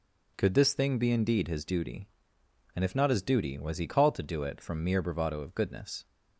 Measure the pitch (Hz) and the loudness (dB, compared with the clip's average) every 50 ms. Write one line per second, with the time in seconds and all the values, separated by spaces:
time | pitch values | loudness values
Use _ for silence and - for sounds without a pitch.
0 | _ _ _ _ _ _ _ - - 98 92 131 143 - - - 135 139 135 117 | _ _ _ _ _ _ _ 0 0 4 6 4 4 4 2 0 0 0 2 2
1 | 123 120 120 117 110 107 117 107 87 82 82 76 - - 92 87 80 62 - - | 2 2 2 2 2 2 2 2 2 0 -2 -4 -2 -2 -2 -2 -2 -4 -8 -10
2 | 101 _ _ _ _ _ _ _ _ _ _ _ _ _ _ 87 92 92 - 135 | -12 _ _ _ _ _ _ _ _ _ _ _ _ _ _ -2 -2 0 2 0
3 | 139 143 131 101 - - 135 117 78 69 67 71 78 78 80 85 85 73 - 139 | 2 2 2 0 2 2 2 2 2 -2 -6 -6 -6 -6 -4 -4 -4 0 2 4
4 | 143 151 147 - 78 71 80 78 71 69 - - - - 85 80 82 90 92 95 | 4 4 2 0 -6 -4 -4 -2 -2 -4 -6 -8 -8 -6 -4 -2 0 0 0 0
5 | 80 90 76 80 80 78 76 76 73 87 - - 107 90 - 53 107 - - - | 0 -2 -2 -2 -2 -2 -2 -4 -8 -6 -2 -4 -4 -2 -4 -12 -12 -12 -12 -14
6 | - _ _ _ _ _ _ | -14 _ _ _ _ _ _